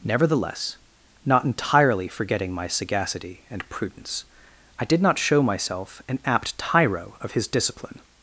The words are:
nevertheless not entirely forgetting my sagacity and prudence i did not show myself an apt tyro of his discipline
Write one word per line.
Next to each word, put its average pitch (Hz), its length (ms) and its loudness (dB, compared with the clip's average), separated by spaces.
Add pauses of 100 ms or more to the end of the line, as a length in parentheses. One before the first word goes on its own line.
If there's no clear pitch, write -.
nevertheless 120 720 0 (480)
not 131 180 4
entirely 123 640 4
forgetting 98 460 -4
my 87 140 -6
sagacity 92 840 -4
and 98 200 -10
prudence - 560 -8 (540)
i 123 60 -2
did 165 160 4
not 185 180 2
show 147 240 4
myself 95 640 -4
an 131 180 -4
apt - 320 -2
tyro 101 640 0
of - 120 -8
his 113 140 0
discipline - 520 -4 (240)